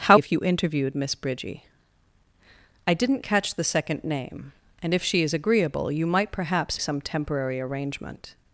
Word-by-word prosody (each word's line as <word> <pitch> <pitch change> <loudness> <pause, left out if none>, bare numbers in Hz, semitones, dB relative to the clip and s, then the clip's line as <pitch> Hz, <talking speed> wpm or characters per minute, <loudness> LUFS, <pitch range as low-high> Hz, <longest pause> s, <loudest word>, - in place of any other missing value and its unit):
How 200 - +12
if - - +4
you 165 - +2
interviewed 160 -7 +1
Miss 140 -1 -1
Bridgie 130 -3 -6 1.2
I 175 - +5
didn't 255 +8 +1
catch 205 -1 +1
the 170 - -2
second 155 -2 0
name 140 -2 -6 0.3
and 170 0 -1
if 180 - +2
she 185 -2 +3
is 155 - -1
agreeable, 170 - +1
you 160 +3 -1
might 190 +5 +2
perhaps 180 -3 -1
some 145 -2 -2
temporary 140 -4 -3
arrangement!" 140 +2 -7
160 Hz, 160 wpm, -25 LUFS, 140-180 Hz, 1.2 s, How